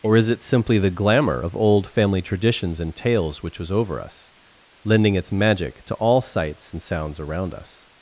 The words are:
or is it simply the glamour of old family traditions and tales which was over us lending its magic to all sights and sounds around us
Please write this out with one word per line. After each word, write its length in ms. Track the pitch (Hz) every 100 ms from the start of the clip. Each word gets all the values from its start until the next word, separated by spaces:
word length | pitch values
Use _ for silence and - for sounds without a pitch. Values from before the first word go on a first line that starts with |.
or 120 | 110
is 140 | 113 113
it 120 | 117
simply 380 | - 127 113 107
the 100 | 95
glamour 540 | 90 101 120 131 64
of 160 | 85 95
old 300 | 107 104 95
family 360 | - 101 95
traditions 560 | 90 92 113 117 90 82
and 160 | 82
tales 480 | - 120 117 80 71
which 160 | 85 -
was 140 | 85
over 280 | 101 107 65
us 300 | 50 - - _ _ _ _ _
lending 320 | 107 110 107 95
its 160 | -
magic 520 | 98 107 95 73 - -
to 80 |
all 260 | - 113 127
sights 520 | - - 78 76 -
and 100 | 87
sounds 360 | - 85 78 73
around 340 | 73 80 92
us 360 | 53 - - - _